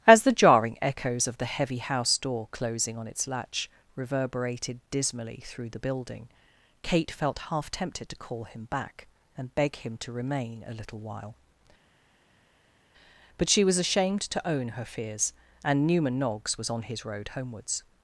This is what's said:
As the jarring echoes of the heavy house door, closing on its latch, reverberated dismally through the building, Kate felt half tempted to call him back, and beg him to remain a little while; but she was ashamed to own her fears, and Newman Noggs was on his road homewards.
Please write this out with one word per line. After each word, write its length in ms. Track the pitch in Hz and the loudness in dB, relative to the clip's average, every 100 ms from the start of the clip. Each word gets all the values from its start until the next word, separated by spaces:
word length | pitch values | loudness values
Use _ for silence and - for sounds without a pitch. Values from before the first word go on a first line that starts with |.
| - | 12
As 160 | 226 | 10
the 80 | 269 | 10
jarring 480 | 240 185 120 113 120 | 8 10 10 6 0
echoes 460 | 147 - 127 120 123 | -2 0 -4 0 -2
of 100 | - | -2
the 80 | |
heavy 320 | 123 - 131 123 | -6 -2 -2 -2
house 400 | - 131 117 - | -2 0 2 0
door, 300 | 135 120 110 | 0 -4 -6
closing 480 | - 120 117 113 113 | -4 -4 -2 -4 -4
on 100 | 110 | -8
its 200 | - - | -6 -4
latch, 420 | 127 - - - - _ | -4 -4 -6 -6 -12 _
reverberated 840 | - 127 135 127 127 123 120 - 123 _ | -10 -2 -2 0 -2 -4 -4 -8 -10 _
dismally 540 | 139 135 120 117 120 | -2 -2 -4 -10 -10
through 240 | - - 117 | -14 -10 -10
the 100 | 113 | -6
building, 480 | 131 131 123 113 117 _ _ _ _ _ | -4 -4 -6 -12 -14 _ _ _ _ _
Kate 300 | - 175 160 | 0 0 0
felt 260 | - 147 - - | -2 -2 -2 -4
half 200 | 156 - | -6 -4
tempted 400 | - 180 - - | -8 -8 -8 -14
to 60 | |
call 300 | - - 117 | -14 -10 -10
him 200 | 113 117 | -10 -12
back, 420 | 110 135 117 - - _ _ - | -6 -6 -6 -14 -20 _ _ -12
and 180 | 127 | -4
beg 220 | - 147 - | 0 0 0
him 200 | 120 113 | -10 -8
to 140 | - | -8
remain 520 | 120 127 143 117 113 | -6 -2 -2 -4 -10
a 80 | - | -12
little 260 | 113 107 110 | -10 -10 -10
while; 360 | 110 104 107 - _ _ _ _ _ _ _ _ _ _ _ _ _ _ _ _ - - - - | -10 -10 -12 -16 _ _ _ _ _ _ _ _ _ _ _ _ _ _ _ _ -20 -20 -20 -2
but 140 | 170 | 2
she 160 | - 190 | 6 6
was 120 | 180 | 4
ashamed 440 | 175 208 185 202 | 2 2 2 0
to 260 | - - 180 | -2 -4 0
own 220 | 147 120 | -2 -2
her 160 | 120 110 | -8 -8
fears, 480 | - 110 107 - - _ _ | -8 -8 -4 -4 -4 _ _
and 240 | 151 143 151 | 0 4 4
Newman 320 | 175 143 127 | 4 2 0
Noggs 380 | 131 107 - - | 0 -2 -6 -4
was 140 | 113 | -4
on 140 | 117 | -4
his 200 | 110 113 | -6 -8
road 240 | 113 104 104 | -8 -8 -8
homewards. 560 | 139 127 110 - - - _ | -8 -8 -10 -8 -8 -10 _